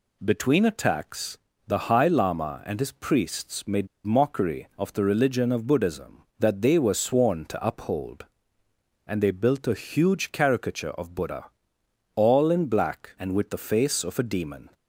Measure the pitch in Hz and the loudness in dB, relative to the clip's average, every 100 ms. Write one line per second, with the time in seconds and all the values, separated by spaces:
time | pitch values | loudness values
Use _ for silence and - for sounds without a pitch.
0 | _ _ 98 101 127 160 226 214 110 76 | _ _ -2 -2 2 2 2 0 -2 -2
1 | - - - - _ _ - 101 - 120 | -6 -12 -12 -14 _ _ -4 -4 2 4
2 | 156 156 95 82 76 67 - 107 139 _ | 4 4 2 0 -6 -8 -8 -6 -6 _
3 | - 143 85 - - - - 101 98 _ | 0 0 0 -6 -10 -12 -4 -4 -4 _
4 | 104 117 143 - 90 67 - - 98 - | 0 2 2 0 -4 -4 -12 -8 -6 0
5 | 98 104 135 127 123 123 113 143 95 71 | 0 2 2 0 0 -2 0 0 0 -4
6 | 60 55 _ _ 110 98 120 170 117 92 | -16 -20 _ _ 0 2 2 4 2 0
7 | - 127 120 82 76 - 110 - - 82 | 0 2 2 0 -6 -6 -6 -6 -6 -6
8 | 60 - - _ _ _ _ _ _ _ | -6 -14 -20 _ _ _ _ _ _ _
9 | - 104 101 92 117 135 123 107 - 143 | -6 0 0 2 0 0 -2 -4 -2 2
10 | 180 190 - - 143 120 - - 80 - | 2 2 -4 0 2 2 -2 -6 -8 -8
11 | 85 87 82 71 - _ _ _ _ _ | -8 -4 -4 -6 -12 _ _ _ _ _
12 | _ - 107 135 156 175 151 104 82 - | _ 4 6 6 4 2 2 2 0 -4
13 | - - 95 95 98 95 - 107 139 - | -16 -8 -2 -2 -2 -6 0 0 2 -2
14 | 87 - 117 95 78 69 60 _ | -4 -4 -2 -2 -4 -10 -18 _